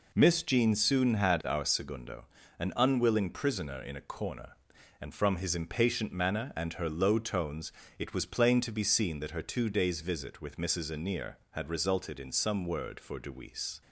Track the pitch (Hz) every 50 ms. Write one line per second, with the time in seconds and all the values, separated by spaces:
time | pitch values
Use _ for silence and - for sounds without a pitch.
0 | _ _ _ 98 135 175 165 - - - 127 127 117 110 107 104 - - 139 131
1 | 127 123 113 101 101 92 87 82 - 65 69 76 71 - - - 73 69 71 65
2 | 60 60 57 58 57 _ _ - - - _ - 90 92 - - 127 135 135 123
3 | 120 117 110 107 98 87 - - - 143 123 95 82 71 67 67 - 69 71 69
4 | - - - - 107 92 71 60 - - - _ _ _ - - - - _ _
5 | 76 73 - - 104 101 95 87 95 90 87 85 82 82 - - 117 123 117 -
6 | 113 - - 90 90 92 101 107 123 143 - 82 85 82 - - 87 80 78 82
7 | 95 101 107 117 113 - - 92 82 76 73 80 80 - - - - - - -
8 | - - - 95 - - - - 120 120 123 123 117 120 107 107 104 - - -
9 | 110 87 78 73 76 76 78 82 80 - - 123 117 110 95 104 92 92 85 78
10 | 78 90 87 76 71 62 - - 76 73 - - 82 82 - 87 80 73 78 76
11 | 82 98 95 78 60 52 - _ _ _ - 78 76 76 82 78 - 95 95 92
12 | - - 73 67 67 65 - - - 107 104 98 90 85 85 76 64 53 53 -
13 | - - 73 65 - 71 65 65 60 50 - - - - - - _ _